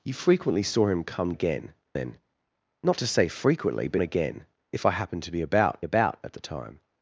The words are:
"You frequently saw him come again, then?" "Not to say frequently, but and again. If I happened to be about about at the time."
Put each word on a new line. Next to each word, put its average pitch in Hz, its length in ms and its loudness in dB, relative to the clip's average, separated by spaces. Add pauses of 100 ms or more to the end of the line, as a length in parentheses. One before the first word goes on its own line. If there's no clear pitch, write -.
"You 131 100 -8
frequently 139 500 2
saw 107 240 2
him 90 160 0
come 87 300 -4
again, 80 420 -2 (200)
then?" 62 240 -6 (640)
"Not 175 160 2
to 123 80 -4
say 98 200 2
frequently, 80 600 0
but 90 140 0
and 90 80 2
again. 73 420 -2 (260)
If - 140 -6
I 104 60 6
happened 90 320 -6
to - 80 -10
be 85 100 -2
about 92 420 2
about 101 400 2
at - 100 -12
the - 80 -14
time." 64 380 -10 (240)